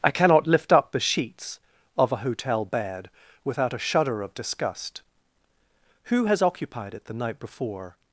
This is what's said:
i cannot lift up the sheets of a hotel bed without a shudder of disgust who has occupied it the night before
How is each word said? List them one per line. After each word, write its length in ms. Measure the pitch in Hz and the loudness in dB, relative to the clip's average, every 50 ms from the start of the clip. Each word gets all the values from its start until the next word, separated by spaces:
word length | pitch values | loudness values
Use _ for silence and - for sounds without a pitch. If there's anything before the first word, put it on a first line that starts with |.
| - | 2
i 80 | - | 2
cannot 360 | - - 180 180 160 156 - | 4 6 6 8 8 6 6
lift 240 | 160 165 160 - - 180 | 4 2 2 4 6 4
up 180 | 147 - _ | 4 4 _
the 80 | - 127 | -4 -4
sheets 600 | - - - - 131 - _ - - - - _ _ _ _ _ _ _ _ | -2 -2 -2 -2 -4 -6 _ -16 -14 -14 -16 _ _ _ _ _ _ _ _
of 140 | - 135 110 | 0 0 2
a 60 | 127 | 0
hotel 480 | 104 110 135 117 - - 135 117 110 107 | -4 -4 -4 -4 -4 -4 -2 -2 -2 -2
bed 440 | 95 - 120 107 95 95 92 95 - _ _ _ _ _ _ _ | -4 -4 -4 -4 -6 -8 -10 -12 -16 _ _ _ _ _ _ _
without 300 | 139 120 151 131 120 127 | -6 -2 -2 -2 -2 -2
a 60 | 117 | -6
shudder 420 | - - - 165 156 135 117 107 | -6 0 0 2 2 2 -2 -4
of 120 | 98 95 _ | -6 -8 _
disgust 680 | - 113 - - - - 101 87 - - - _ - _ _ _ _ _ _ _ _ _ _ _ _ _ _ _ _ _ _ _ _ _ | -10 -10 -10 -6 -4 -6 -6 -6 -8 -14 -14 _ -16 _ _ _ _ _ _ _ _ _ _ _ _ _ _ _ _ _ _ _ _ _
who 200 | - 240 247 240 | -2 0 0 4
has 180 | 208 214 202 | 2 2 4
occupied 520 | 190 180 - - 143 - - 120 101 98 101 | 4 0 2 -2 -10 -10 -8 -10 -10 -10 -12
it 120 | 110 _ | -14 _
the 80 | - 113 | -10 -8
night 260 | 117 120 117 110 _ | -6 -4 -6 -6 _
before 580 | 120 107 - - 135 113 101 95 95 90 87 _ _ _ | -14 -16 -8 -6 -6 -6 -6 -8 -12 -14 -16 _ _ _